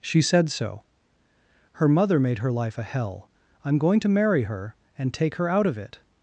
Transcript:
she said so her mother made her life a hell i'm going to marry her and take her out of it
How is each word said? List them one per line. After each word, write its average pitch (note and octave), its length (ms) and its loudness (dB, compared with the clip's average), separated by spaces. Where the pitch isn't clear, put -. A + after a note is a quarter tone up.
she D#3+ 200 2
said E3+ 260 2
so G#2+ 320 -8
her D#3 140 0
mother E3+ 320 4
made B2 200 0
her B2 120 -2
life A#2 280 -4
a A#2 40 -6
hell G2+ 460 -6
i'm D3 140 2
going F3 220 2
to G#3+ 100 0
marry G3+ 360 2
her G#2 340 -8
and C3 160 -4
take D#3+ 220 -2
her F3 140 -4
out G3 180 2
of B2+ 100 -2
it G2 220 -14